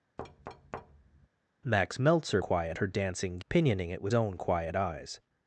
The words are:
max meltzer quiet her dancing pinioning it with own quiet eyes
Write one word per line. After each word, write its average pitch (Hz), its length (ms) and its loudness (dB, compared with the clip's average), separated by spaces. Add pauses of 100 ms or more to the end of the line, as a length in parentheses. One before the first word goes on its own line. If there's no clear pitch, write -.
(1700)
max 101 320 0
meltzer 143 440 4
quiet 85 380 0
her 104 80 2
dancing 92 640 -4
pinioning 104 420 2
it 92 120 -6
with 101 100 0
own 107 240 2
quiet 85 380 -2
eyes 85 460 -4 (260)